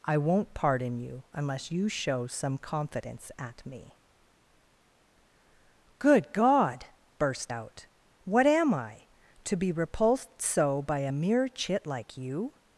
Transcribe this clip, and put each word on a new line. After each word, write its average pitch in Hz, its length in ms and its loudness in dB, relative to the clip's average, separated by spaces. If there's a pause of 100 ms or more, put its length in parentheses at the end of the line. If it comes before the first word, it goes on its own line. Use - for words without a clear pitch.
"I 151 120 2
won't 170 360 0
pardon 127 440 0
you 127 260 -10 (100)
unless 143 380 -6
you 185 160 -2
show 127 400 -2
some 135 300 -4
confidence - 800 -8
at 120 280 -12
me. 135 300 -16 (2000)
Good 269 340 6
God!" 214 520 4 (340)
burst 135 340 -2
out, - 360 -10 (380)
"what 240 220 4
am 302 260 4
I, 117 340 -4 (380)
to 202 120 0
be 180 160 0
repulsed 220 680 0
so 143 420 0
by 143 180 -2
a 135 120 -2
mere 202 380 0
chit - 400 -4
like 131 320 -8
you? 139 360 -6 (240)